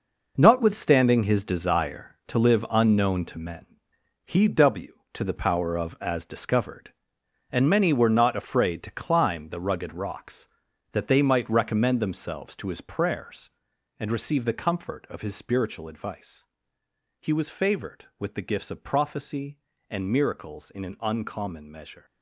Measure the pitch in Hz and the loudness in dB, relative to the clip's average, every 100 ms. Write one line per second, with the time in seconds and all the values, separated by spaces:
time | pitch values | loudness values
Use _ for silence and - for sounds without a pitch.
0 | _ _ _ - 170 254 226 - - 135 | _ _ _ 8 8 8 2 2 4 6
1 | 123 120 104 104 - 90 90 85 76 - | 6 4 4 0 2 -2 2 0 0 -8
2 | - _ - 120 120 113 - 113 113 104 | -18 _ -4 2 4 4 2 4 4 4
3 | 101 92 85 82 82 85 - _ _ _ | 4 0 -4 -8 -10 -12 -16 _ _ _
4 | _ _ - 190 214 135 143 101 - _ | _ _ -2 2 2 4 4 2 -14 _
5 | _ - 95 - 98 87 85 85 85 - | _ -6 -4 -2 0 0 0 -2 -4 -6
6 | 98 85 - - - 123 90 - - _ | -6 -6 -8 -12 0 0 -2 -14 -20 _
7 | _ _ _ _ _ 127 139 202 185 135 | _ _ _ _ _ 0 2 2 2 4
8 | 117 110 120 107 - 127 98 85 - - | 4 4 2 0 -2 0 0 -2 -10 -14
9 | - 165 123 82 76 87 92 92 85 85 | 0 2 2 -2 -8 -6 -2 -2 -4 -6
10 | 95 - - - - _ _ _ _ - | -8 -8 -12 -16 -16 _ _ _ _ -6
11 | - 135 139 127 110 113 110 107 123 127 | 2 4 4 2 2 0 2 0 2 2
12 | 101 90 - 78 - - 95 87 - - | -2 -4 -8 -8 -10 -10 -8 -8 -8 -2
13 | 175 95 - - - _ _ _ _ _ | -2 -2 -10 -20 -20 _ _ _ _ _
14 | 107 113 - 147 117 113 - 175 - - | -4 -4 0 -2 -2 -2 -2 -2 -6 -14
15 | - - 107 - - 123 113 - 80 78 | -12 -8 -6 -8 -2 0 0 -6 -12 -10
16 | 104 90 - - _ _ _ _ _ _ | -10 -10 -18 -20 _ _ _ _ _ _
17 | _ _ - 156 151 - 196 196 82 - | _ _ -2 -2 -2 -2 0 0 -6 -14
18 | - _ 101 - 90 101 - 85 - 143 | -20 _ -8 -8 -4 -4 -4 -12 -2 0
19 | 147 143 - 143 143 143 _ _ _ 98 | 0 -6 -8 -8 -8 -14 _ _ _ -6
20 | 95 127 139 - 80 76 - 101 92 98 | -2 0 0 -2 -12 -16 -14 -10 -10 -6
21 | 110 113 107 - 101 80 76 78 76 - | -4 -4 -6 -8 -8 -8 -14 -18 -18 -20
22 | _ _ | _ _